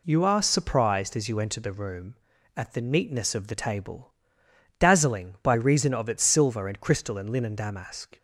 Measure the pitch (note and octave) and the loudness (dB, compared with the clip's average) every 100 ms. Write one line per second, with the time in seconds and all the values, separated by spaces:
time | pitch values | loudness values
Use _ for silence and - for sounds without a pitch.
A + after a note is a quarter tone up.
0 | - D#3 F#3 G#3 G3 - - C#3 A2 G2 | 2 2 4 2 2 0 2 2 4 2
1 | G2 A#2+ G#2+ G#2+ G#2+ A2+ G#2 G2 G2+ F2+ | -2 -6 -4 -2 -2 -4 -8 -8 -8 -10
2 | F#2 A#2+ _ _ _ - A2+ B2 A#2+ D#3 | -12 -16 _ _ _ -10 -6 -6 0 0
3 | G3 B2+ G#2 A2 G2+ G2+ - G2+ F#2+ - | 0 -4 -4 -4 -6 -6 -4 -4 -6 -14
4 | - _ _ _ _ _ _ _ F3 F#3+ | -16 _ _ _ _ _ _ _ 4 6
5 | D3 G#2 F2+ F#2+ C3+ A#2 B2+ D3 C#3 A#2+ | 4 0 -8 -2 2 4 4 4 2 -2
6 | A2 G#2+ - D#3+ C#3 A2+ G2 G2 - C3 | -4 -2 2 4 4 0 -6 -6 0 0
7 | - G2+ G2+ B2+ A#2 G#2+ G#2 G2 F#2 - | 0 -6 -4 -2 -2 -4 -6 -8 -12 -14
8 | - - | -16 -20